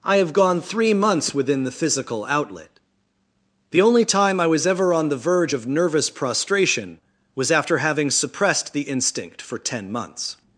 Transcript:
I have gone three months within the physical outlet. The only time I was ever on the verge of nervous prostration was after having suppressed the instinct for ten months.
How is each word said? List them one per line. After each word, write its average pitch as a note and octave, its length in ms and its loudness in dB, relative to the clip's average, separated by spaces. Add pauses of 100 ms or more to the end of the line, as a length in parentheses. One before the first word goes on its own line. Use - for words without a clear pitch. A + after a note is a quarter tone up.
I G3 140 2
have F3 160 2
gone F3+ 280 4
three A3 320 0
months G3 400 2
within C#3 300 0
the B2+ 80 -4
physical B2+ 540 -4
outlet. G#2+ 540 -6 (880)
The E3 120 4
only A#3 220 6
time G3 360 2
I E3+ 80 2
was D#3+ 180 2
ever F3+ 280 2
on D#3+ 160 0
the C#3+ 60 0
verge D#3 400 0
of A#2+ 140 -6
nervous D3+ 420 0
prostration B2 920 -2 (360)
was C3 160 -2
after D#3 280 2
having D3+ 300 -2
suppressed - 640 0
the D3 80 -2
instinct B2+ 600 -4
for - 180 -10
ten G2+ 320 -8
months. - 460 -8 (200)